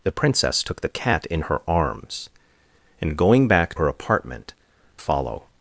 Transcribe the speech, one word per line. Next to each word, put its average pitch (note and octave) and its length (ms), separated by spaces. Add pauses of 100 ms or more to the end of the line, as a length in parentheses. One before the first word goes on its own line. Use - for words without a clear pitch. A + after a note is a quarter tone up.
The F#2+ 80
princess - 520
took - 200
the - 80
cat - 380
in E2 160
her - 240
arms, - 640 (720)
and D#2 160
going A#2 300
back F2 280
her D#2 120
apartment, - 640 (440)
follow. A2+ 500 (140)